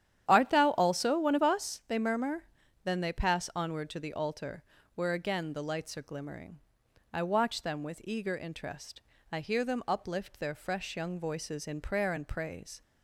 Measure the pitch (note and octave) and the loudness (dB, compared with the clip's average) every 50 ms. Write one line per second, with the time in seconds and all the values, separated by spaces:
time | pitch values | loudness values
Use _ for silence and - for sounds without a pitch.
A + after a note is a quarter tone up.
0 | _ _ _ _ _ - F#3+ G#3 C4 - E4 D4 C#4+ D4 - - F3+ F3 F3+ - | _ _ _ _ _ 8 8 8 8 8 6 6 6 6 6 6 4 4 4 2
1 | - A#3 C#4+ E4+ D#4 D4 C#4+ D4 D4+ D4+ F4+ G4+ - - - - _ - A3+ A3+ | 2 2 2 4 4 4 4 6 6 4 4 2 -2 -8 -8 -10 _ -2 -2 0
2 | A3 A3+ A3+ A#3 B3 C#4 D4+ E4+ - - _ _ _ _ _ _ _ F#3 F#3 F#3 | 0 0 0 0 0 -2 -2 -4 -8 -14 _ _ _ _ _ _ _ -2 0 0
3 | F3 E3 E3+ - G3 F#3 F3 F3+ - - - F3 E3+ E3 D#3+ D#3 D3+ D3+ - E3 | 0 -2 0 2 4 4 4 4 0 -4 -4 -2 -2 -2 -2 -4 -4 -4 -6 -6
4 | D3+ D#3 - - D#3 D3+ D#3 - D#3 C3+ - - _ _ _ - _ _ _ - | -6 -4 -2 -2 -2 -2 -2 -4 -8 -8 -8 -12 _ _ _ -20 _ _ _ -2
5 | F3 F3 F3 F3 F3 G#3 G3 F3+ E3 D#3 C#3+ D3 D3 D3+ D#3 D#3+ D#3+ - - D#3+ | 0 0 0 0 0 0 0 0 -2 -2 -4 -4 -2 -2 -2 -4 -4 -6 -10 -10
6 | C#3+ - D3+ C#3+ C#3+ D3 C#3+ - - - E3+ D3 _ _ _ _ _ _ _ _ | -10 -8 -8 -8 -8 -8 -10 -12 -14 -16 -16 -18 _ _ _ _ _ _ _ _
7 | _ _ - E3 F3 F3+ G3+ G#3+ A#3 A3+ - - - E3+ D3+ D3 D3 D3+ E3+ - | _ _ -4 -4 -2 2 4 2 2 2 0 -4 -4 -4 -4 -4 -4 -6 -8 -8
8 | - F#3 A3 A3+ F#3+ F#3+ F3+ D#3 - E3 D#3+ - - D#3+ E3 D3 - - - - | -6 -6 -4 -2 -2 -2 -4 -4 -4 -8 -8 -8 -8 -8 -8 -10 -14 -18 -18 -20
9 | _ _ _ _ _ _ - D#3+ D3+ - G#3+ A#3 B3 B3 B3+ A#3+ - - F#3 G#3 | _ _ _ _ _ _ -6 -6 -2 0 0 0 2 0 -2 -2 0 0 0 0
10 | - F#3 E3+ F#3+ G3 - - - D#3+ D3 D3 - - - F#3 G3 - - - F3 | 0 -4 -4 -4 -6 -6 -8 -6 -4 -4 -4 -6 -4 -4 -4 -4 -4 -6 -6 -4
11 | D#3+ F3 F3+ F3 E3 D#3+ D3+ E3 - - D#3 D3 - D#3 D3+ D3+ - - G3+ G3+ | -4 -4 -4 -4 -2 -4 -4 -4 -4 -6 -6 -6 -4 -6 -6 -6 -4 -2 0 0
12 | G3+ F#3+ E3+ D#3 D3 - - E3+ D#3+ D#3 - - - - - - _ _ _ _ | 0 0 0 -4 -4 -6 -6 -6 -4 -6 -8 -10 -12 -14 -16 -18 _ _ _ _